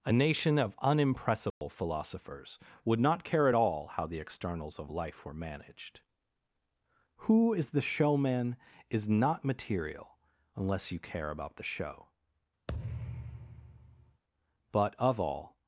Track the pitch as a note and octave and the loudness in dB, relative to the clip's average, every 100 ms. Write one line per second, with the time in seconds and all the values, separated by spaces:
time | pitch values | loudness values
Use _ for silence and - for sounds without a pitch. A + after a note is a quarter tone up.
0 | - A#2 D3+ D3+ E3 D3 A#2 - C3+ D3+ | 4 4 4 2 2 2 2 0 2 4
1 | C#3 B2+ - A2 G#2+ - D2 - E2+ D#2 | 4 2 0 0 -2 -6 -10 -4 -2 -2
2 | D2+ - - C#2 - - - - A2+ A2+ | -4 -10 -12 -14 -14 -20 -20 -6 0 4
3 | C#3 E3+ - D#3+ C#3 A#2+ A2 D2+ D2 - | 4 2 0 4 6 6 4 0 -6 -6
4 | D#2+ D#2+ D2+ - F2+ E2+ D#2 - D2 D#2+ | -4 -6 -8 -6 -4 -4 -6 -8 -8 -6
5 | D#2+ - C#2+ D2+ D#2+ D2 D#2+ - - - | -6 -8 -12 -8 -8 -10 -14 -18 -18 -20
6 | _ _ _ _ _ _ _ _ _ _ | _ _ _ _ _ _ _ _ _ _
7 | _ _ - A3 A#3 G3+ C#3+ D3 - - | _ _ 4 6 6 2 0 0 0 2
8 | D3 C#3+ C#3 B2 A#2+ A#2+ - - _ A2+ | 2 4 2 0 -2 -6 -14 -20 _ -2
9 | G#2+ G#2+ C3+ E3 C3+ C3 - G2 D#2 D2+ | 2 4 4 2 -2 -4 -2 -2 -2 -8
10 | - _ _ _ _ - F#2+ F#2+ - F2 | -14 _ _ _ _ -4 0 0 -2 -8
11 | - F2 D2+ D2+ D2+ - - - D2 - | -6 -6 -4 -6 -10 -10 -10 -6 -8 -10
12 | - _ _ _ _ _ - - - - | -20 _ _ _ _ _ -8 -6 -6 -8
13 | - - - - - - - - - - | -8 -10 -12 -14 -16 -18 -20 -20 -20 -20
14 | _ _ _ _ _ _ _ G#2+ G2+ - | _ _ _ _ _ _ _ 2 2 2
15 | A#2 A2+ D#2+ C#2 - _ | 0 2 -2 -4 -10 _